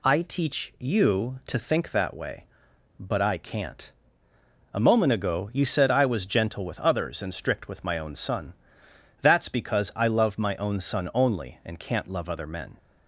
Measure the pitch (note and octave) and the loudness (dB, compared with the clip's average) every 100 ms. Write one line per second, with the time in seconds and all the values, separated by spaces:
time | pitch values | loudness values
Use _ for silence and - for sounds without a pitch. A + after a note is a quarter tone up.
0 | C3+ D3+ F3 - D#3+ - - _ B2+ G#3 | 4 2 0 -2 -2 -4 -8 _ -2 2
1 | C#3 F#2+ A#2+ C3 - A#2 - D#3+ E3+ G#2+ | 4 2 -2 -6 -6 -6 0 0 2 0
2 | F#2 D2+ D2+ - - _ _ _ _ - | -2 -4 -8 -10 -18 _ _ _ _ -16
3 | F#2+ G2+ G2+ F2+ - A2 D#2+ - - _ | -4 2 2 0 -4 -6 -6 -10 -16 _
4 | _ _ _ _ _ _ _ G#2 B2+ A#3 | _ _ _ _ _ _ _ 2 4 6
5 | D#3+ A2 F#2 E2+ G2+ C3 C#3 - C3+ C3 | 4 2 0 -2 -2 0 2 4 4 4
6 | C#3 A2+ F#2 A#2 A2 - F2+ D#2+ E3 A#2+ | 2 0 0 2 2 -2 -6 0 0 2
7 | D2+ - F#2+ - - G#2+ - F#2+ F2+ E2+ | -2 -6 -6 -4 -2 -2 -6 -8 -4 -4
8 | D#2 C#2+ - A2+ D2+ - _ _ - - | -4 -4 -2 -4 -6 -18 _ _ -20 -20
9 | _ _ C#3+ E3+ - B2 - G#2+ G#2 - | _ _ 4 4 2 -4 0 0 0 0
10 | A#2 A2 A2 G2+ G#2 G2 G#2 G2+ - G#2 | 2 4 2 2 -2 -2 -2 0 0 -2
11 | F2+ A#2+ C3 F#2 C2 - - E2 - A2 | -2 2 2 0 -6 -12 -12 -12 -4 -4
12 | - F#2 E2 D#2+ D#2 E2 A1 - _ _ | -2 -6 -4 -6 -6 -8 -10 -16 _ _